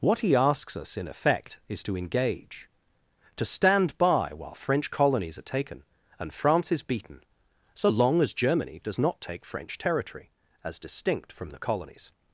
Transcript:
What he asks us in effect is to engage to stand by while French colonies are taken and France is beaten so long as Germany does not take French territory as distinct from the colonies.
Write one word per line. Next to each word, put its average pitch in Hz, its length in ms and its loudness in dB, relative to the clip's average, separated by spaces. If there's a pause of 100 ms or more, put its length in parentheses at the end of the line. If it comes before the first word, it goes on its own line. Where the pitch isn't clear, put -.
What 180 200 2
he 170 140 4
asks 139 400 2
us - 220 -8
in 90 100 -6
effect - 520 -2 (100)
is 104 140 -6
to 95 160 -2
engage 95 720 -4 (680)
to - 80 -2
stand 190 540 2
by 135 360 2
while 78 200 -12
French - 360 -2
colonies 123 480 2
are - 120 -14
taken 131 340 -6 (340)
and - 160 -8
France 160 380 2
is - 100 -2
beaten 110 400 -6 (520)
so - 160 2
long 127 320 4
as 123 100 2
Germany 120 500 0
does 104 160 -4
not 143 220 0
take 85 240 -8
French - 340 -10
territory - 520 -4 (340)
as 82 160 -8
distinct - 540 -4
from 82 160 -10
the 71 80 -14
colonies. - 560 -6 (200)